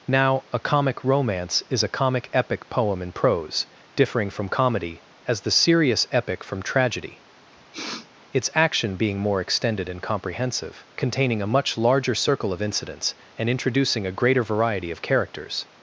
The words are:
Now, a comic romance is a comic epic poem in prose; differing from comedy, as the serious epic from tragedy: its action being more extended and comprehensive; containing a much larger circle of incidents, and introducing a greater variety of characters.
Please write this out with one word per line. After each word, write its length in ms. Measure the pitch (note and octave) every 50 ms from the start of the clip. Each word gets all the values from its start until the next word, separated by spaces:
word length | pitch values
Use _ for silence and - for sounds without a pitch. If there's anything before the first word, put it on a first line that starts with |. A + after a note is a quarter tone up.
| _
Now, 380 | - C3 C3+ C3+ C3+ C3+ C3 - -
a 80 | - A#2
comic 440 | - - D3+ C#3+ C#3+ C3+ A#2+ - -
romance 600 | C3 C3 C#3+ C3+ A2+ G2 F2+ F2+ F#2 - - - -
is 140 | C3+ A2+ A2
a 60 | G2+
comic 400 | - - C3+ C3 C3 B2 - - -
epic 360 | C3 B2 - A2+ - - -
poem 320 | - C3 A2+ G#2 G2 F2+
in 100 | F2+ F2+
prose; 560 | - - - C3 G2+ E2+ D#2 D2+ - - - - - - - - -
differing 360 | - C3+ - - A#2+ G#2 G2
from 180 | - - G2+ F#2+
comedy, 540 | - - C3 B2+ A#2 G2 F2 E2+ E2 - - - - - -
as 140 | - A#2+ -
the 100 | - A2
serious 560 | - - - E3 E3 E3 D#3+ C3 A2+ - - -
epic 320 | - B2 - - F#2 - -
from 200 | - G2+ G2 F#2
tragedy: 580 | - - C3+ B2+ B2 A2 F2+ D#2+ - - - - - - - - - - - - - - - - - - - - - - - - -
its 180 | - C3 - - -
action 400 | - - - - - - G#2 F#2+
being 240 | F#2 A2 G#2 G2+ G2
more 200 | G2+ G#2 G2+ F#2+
extended 480 | F2 - - - - A#2 A2 G2 F2+
and 140 | F2+ F2+ F2+
comprehensive; 840 | - - A2 G2 - F2+ F2 - B2+ B2+ - - - - - - - - -
containing 460 | - - B2+ - - C3+ B2+ A#2 G#2+ G2+
a 100 | G#2 A#2
much 240 | C#3 C#3 - -
larger 380 | A#2 A2+ A#2+ C3 C#3 C3 - A2+
circle 360 | - - D3 C#3 - - G2+
of 100 | F2+ E2+
incidents, 520 | G#2 G#2 G2 - - D#2+ D2 D2+ - - - - - - -
and 140 | - A2+ A#2
introducing 560 | B2+ C3 - C3+ A#2 C3+ C#3 - - A#2 G2
a 40 | F#2
greater 300 | F#2+ - B2 B2 C3 C3
variety 480 | A2+ G#2 A2 G#2 A2+ A#2 G#2+ F#2+ F2+ E2
of 140 | E2 - -
characters. 640 | - C3+ B2 G2 - - - - F2 - - - - - -